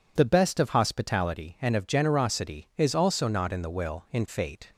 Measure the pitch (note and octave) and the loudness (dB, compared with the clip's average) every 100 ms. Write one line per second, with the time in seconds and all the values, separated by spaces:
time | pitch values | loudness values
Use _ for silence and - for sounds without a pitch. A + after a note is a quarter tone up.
0 | _ - C3 F3+ F#3+ - C#3+ B2 A2 - | _ 0 4 4 4 2 2 2 2 -2
1 | - G#2 F2 E2 E2+ - B2+ A2 F#2+ C#3 | -4 -2 -2 -4 -10 -4 -2 -2 0 0
2 | D#3 D3 A#2+ - F2 D2+ - - D3 D#3+ | 2 2 0 -2 -6 -10 -14 0 0 2
3 | F#3 - A#2+ G#2+ F2+ F#2 E2 F2 E2 D#2 | 0 0 -2 0 -2 -4 -4 -4 -4 -6
4 | _ B2 G#2+ - D#2 - - | _ -4 -2 -2 -4 -6 -20